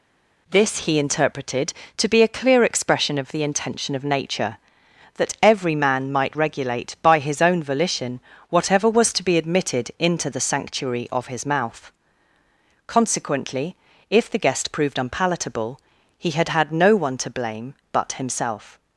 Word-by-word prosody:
This 205 +3 +3
he 155 -3 +2
interpreted 140 +1 -1 0.2
to 225 - +2
be 225 0 +5
a 225 - +7
clear 245 +2 +4
expression 150 -7 +2
of 135 -2 -5
the 155 -1 -3
intention 145 -1 -3
of 135 +1 -7
nature, 140 -2 -2 0.6
that - - -2
every 190 -6 +5
man 135 -2 +1
might 135 +1 -1
regulate, 140 -6 -3
by 160 -1 +7
his 150 +1 -5
own 170 0 +4
volition, 135 -4 -2 0.3
whatever 195 +5 +3
was 230 -1 +4
to 185 - 0
be 180 -2 +2
admitted 165 -6 -1
into 165 -2 +1
the 130 -1 -7
sanctuary 125 -2 -2
of 125 -2 -4
his 125 0 -8
mouth; 140 -6 -4 1.0
consequently, 165 - -1 0.3
if 225 +3 +4
the 230 - -3
guest 135 - 0
proved 145 -4 -1
unpalatable, 130 -4 -3 0.4
he 175 - -2
had 165 0 0
had 155 0 +1
no 190 +7 +6
one 135 -8 -3
to 135 - -4
blame 120 +1 -7 0.2
but - - -1
himself. 120 -5 -5
150 Hz, 150 wpm, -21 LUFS, 130-175 Hz, 1.0 s, a